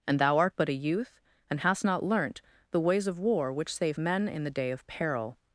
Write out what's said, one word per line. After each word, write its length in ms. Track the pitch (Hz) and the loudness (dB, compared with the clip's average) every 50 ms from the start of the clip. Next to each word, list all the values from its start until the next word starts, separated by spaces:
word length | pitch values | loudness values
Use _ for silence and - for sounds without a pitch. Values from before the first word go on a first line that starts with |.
| _ | _
And 120 | - 139 139 | 0 2 4
thou 180 | 139 143 147 | 4 4 4
art 160 | 151 175 185 _ | 4 2 2 _
but 140 | - 156 143 | 0 0 0
a 40 | 139 | 0
youth, 460 | 135 143 147 165 208 254 - _ _ _ _ _ _ _ _ | -2 -2 -2 -2 -2 -4 -6 _ _ _ _ _ _ _ _
and 120 | 147 143 | -4 0
hast 260 | - 180 196 - - | 2 2 2 2 2
not 200 | 202 185 170 123 | 0 0 0 0
learnt 380 | 180 220 208 156 120 - - _ _ _ _ _ _ | 0 0 0 0 -2 -6 -12 _ _ _ _ _ _
The 100 | - 170 | -2 2
ways 280 | 160 175 185 208 190 | 4 4 2 2 0
of 100 | 196 180 | -2 -4
war, 340 | 175 190 226 226 175 139 131 | -2 0 0 2 2 0 -2
which 220 | 131 147 165 - - | -2 -4 -6 -6 -4
save 240 | - 175 160 147 | -2 -2 -2 0
men 320 | - 160 170 180 190 208 202 | -2 -2 0 0 0 -2 -2
in 160 | - 156 147 | -4 -4 -6
the 60 | 147 | -4
day 200 | 139 139 131 127 | -4 -2 -2 -2
Of 160 | 131 - - | -4 -6 -10
peril. 520 | - - - 165 156 139 117 110 110 131 _ _ _ | -16 -6 -4 -2 -2 -2 -2 -4 -6 -10 _ _ _